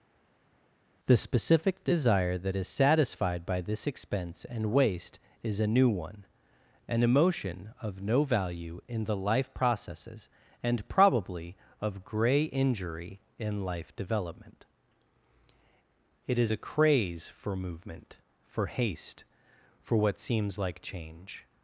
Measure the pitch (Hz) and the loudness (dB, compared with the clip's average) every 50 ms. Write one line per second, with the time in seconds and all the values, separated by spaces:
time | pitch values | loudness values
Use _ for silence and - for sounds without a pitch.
0 | _ _ _ _ _ _ _ _ _ _ _ _ _ _ _ _ _ _ _ _ | _ _ _ _ _ _ _ _ _ _ _ _ _ _ _ _ _ _ _ _
1 | _ - 127 113 - - - 117 - - 165 156 - 196 180 _ _ - 175 165 | _ 6 6 6 6 2 0 0 4 4 2 4 4 0 -2 _ _ -2 0 2
2 | 139 120 101 95 92 90 90 87 90 98 92 98 90 - - - 135 139 160 156 | 4 4 4 4 4 2 0 0 -2 -2 -2 -2 -2 -4 0 4 4 6 6 4
3 | 139 - - - 104 90 87 85 85 - 92 92 87 101 107 - - - 131 - | 4 0 0 -2 -2 -2 -2 -2 -4 -2 -2 -2 -2 -2 -4 -2 -4 -6 -6 -6
4 | - _ - 98 87 87 85 - - - - 110 110 107 107 139 135 110 92 85 | -6 _ -4 -4 -4 -6 -8 -12 -12 -8 -4 -2 -2 2 2 4 2 2 0 -2
5 | - - - - _ _ _ _ - 110 101 98 107 104 110 127 131 123 107 90 | -8 -12 -16 -18 _ _ _ _ -6 -4 -2 0 0 2 4 4 4 4 2 0
6 | 78 82 98 101 98 _ _ _ _ _ _ _ _ _ _ _ _ - 117 117 | -4 -8 -12 -16 -20 _ _ _ _ _ _ _ _ _ _ _ _ -4 0 2
7 | 120 117 123 139 165 185 170 - - 95 85 90 92 107 - - - 107 92 95 | 4 4 6 6 4 4 2 -2 -4 -6 -6 -6 -10 -14 -12 -8 -8 -8 -6 -4
8 | 98 104 117 135 151 135 127 104 95 90 90 85 85 82 82 90 _ - 117 113 | -2 0 2 2 2 2 2 0 0 -2 -4 -6 -6 -8 -10 -10 _ -6 -4 -4
9 | 110 110 107 98 95 101 110 131 131 - _ - 135 123 113 - - - 85 - | -2 -2 -2 -2 0 0 0 0 0 -4 _ 0 0 0 0 0 -4 -10 -12 -12
10 | - - 101 107 - - _ _ _ _ _ _ - 120 120 117 - _ - - | -12 -14 -14 -14 -16 -20 _ _ _ _ _ _ -2 0 0 0 -2 _ 4 6
11 | 196 196 147 113 95 - 90 85 82 87 - _ - - - _ - 107 95 98 | 6 6 6 2 0 -2 -6 -6 -6 -8 -12 _ -20 -20 -10 _ -4 -4 -4 -6
12 | 92 - - 107 113 123 135 147 156 - - 135 135 135 123 95 92 85 80 82 | -12 -6 -2 2 2 4 4 2 0 0 0 0 2 2 2 0 -4 -6 -6 -8
13 | 90 92 95 - _ _ _ - 110 107 104 104 95 92 87 85 80 - - - | -10 -10 -12 -16 _ _ _ -6 -4 -4 -2 -2 -2 -2 -4 -4 -6 -8 -8 -8
14 | 101 90 113 107 92 85 82 - - - - _ - _ _ _ _ _ _ _ | -4 -2 -2 -2 -2 -4 -8 -12 -18 -20 -20 _ -20 _ _ _ _ _ _ _
15 | _ _ _ _ _ _ _ _ _ _ _ _ _ _ _ _ _ _ _ _ | _ _ _ _ _ _ _ _ _ _ _ _ _ _ _ _ _ _ _ _
16 | _ _ _ _ _ - 123 117 120 107 110 - - - - - 156 156 147 127 | _ _ _ _ _ -2 2 2 2 2 0 -2 -4 -4 2 4 4 6 4 4
17 | 101 87 85 82 - - - - - 104 95 92 92 90 85 85 - - 82 87 | 2 -2 -4 -6 -8 -12 -12 -8 -6 -4 -4 -2 -4 -4 -6 -8 -10 -12 -12 -14
18 | - _ - _ _ _ _ _ _ _ - - 104 87 - - 123 110 82 - | -14 _ -20 _ _ _ _ _ _ _ -4 -4 -4 -2 -2 -2 -2 -2 -2 -6
19 | - - - - - _ _ _ _ _ _ _ _ _ _ _ _ - 120 110 | -8 -10 -12 -14 -16 _ _ _ _ _ _ _ _ _ _ _ _ 0 2 4
20 | 104 104 98 - - - 120 110 104 101 92 101 98 92 85 - - - - 90 | 4 2 0 -2 -4 -2 0 0 0 -2 -2 -2 -4 -4 -4 -8 -12 -12 -10 -10
21 | 80 80 80 82 92 98 - - - _ _ _ | -12 -12 -14 -16 -16 -16 -16 -18 -18 _ _ _